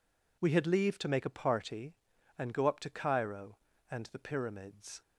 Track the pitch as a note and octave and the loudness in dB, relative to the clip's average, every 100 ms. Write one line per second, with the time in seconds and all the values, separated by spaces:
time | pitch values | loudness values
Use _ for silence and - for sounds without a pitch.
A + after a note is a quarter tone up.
0 | _ _ _ _ F3 E3 D#3+ F#3 G3+ - | _ _ _ _ 4 4 4 4 2 0
1 | D#3 C3+ C#3 - C3+ A2+ - A2 C3+ _ | 0 0 0 0 2 2 0 -10 -10 _
2 | _ _ _ - B2 B2+ C#3 - C#3+ - | _ _ _ -8 -4 2 2 2 -10 -4
3 | D3+ C3+ G#2+ G2+ G2 G#2+ _ _ _ B2 | 0 2 0 -4 -10 -16 _ _ _ -8
4 | A2 - - D3 A#2+ G2+ G2 G2+ - - | -8 -12 -6 -4 -4 -6 -12 -14 -18 -18
5 | _ | _